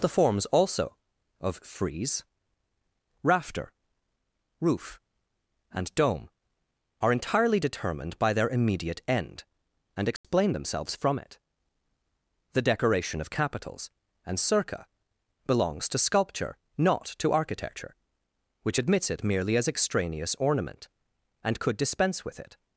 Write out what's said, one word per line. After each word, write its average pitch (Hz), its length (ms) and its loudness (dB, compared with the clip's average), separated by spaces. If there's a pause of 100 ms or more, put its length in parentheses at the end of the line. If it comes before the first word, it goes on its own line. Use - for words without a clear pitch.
The 175 80 2
forms 110 380 2
also - 500 2 (420)
of 92 180 -2
frieze, 90 640 -4 (960)
rafter, 165 500 0 (880)
roof, - 400 0 (720)
and 92 220 -4
dome 113 380 2 (720)
are 117 100 4
entirely 214 480 2
determined 87 580 -2
by 110 160 4
their 110 160 2
immediate 98 580 0
end, 90 360 -2 (520)
and 101 140 0
explain 180 440 0
themselves 76 420 -4
from 139 240 0
it. - 200 -12 (1160)
The 131 80 2
decoration 110 580 2
of 76 100 -6
capitals, - 600 -6 (340)
and 92 140 -4
circa, - 460 0 (600)
belongs 92 440 0
to 135 80 -2
sculpture, - 580 0 (220)
not 160 400 2
to - 160 0
architecture, - 640 -4 (680)
which 110 160 0
admits 170 320 2
it 85 140 -2
merely 101 320 0
as 120 120 0
extraneous 85 680 -2
ornament, 127 520 -2 (540)
and 113 140 0
could 117 180 0
dispense 185 480 -2
with - 140 -10
it. - 200 -16 (180)